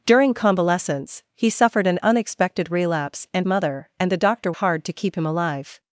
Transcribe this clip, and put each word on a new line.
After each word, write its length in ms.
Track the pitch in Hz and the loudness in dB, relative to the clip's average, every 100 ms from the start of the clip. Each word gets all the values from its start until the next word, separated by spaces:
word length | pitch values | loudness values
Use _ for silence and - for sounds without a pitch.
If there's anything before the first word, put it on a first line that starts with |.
During 280 | - 240 277 | 4 4 4
convalescence, 880 | 233 214 190 175 175 - 143 - - _ | 2 2 2 2 0 -2 -6 -8 -18 _
he 140 | _ 226 | _ -2
suffered 380 | - 233 220 185 | 2 2 4 0
an 120 | 180 | 2
unexpected 720 | 214 233 214 - 185 - 165 | 2 0 -2 -2 -2 -2 -4
relapse, 560 | 175 175 160 143 - - | -2 0 -2 -4 -10 -6
and 120 | 185 | -4
mother 440 | 185 190 160 139 - _ | 0 0 -2 -6 -12 _
and 120 | 185 | -2
the 60 | 180 | 2
doctor 340 | 202 226 185 | 0 0 -4
hard 320 | 165 190 160 | -2 -2 -2
to 80 | - | -6
keep 240 | - 196 175 | -4 -4 -2
him 100 | 160 | -2
alive. 540 | 165 170 143 143 - _ | -2 -4 -6 -10 -20 _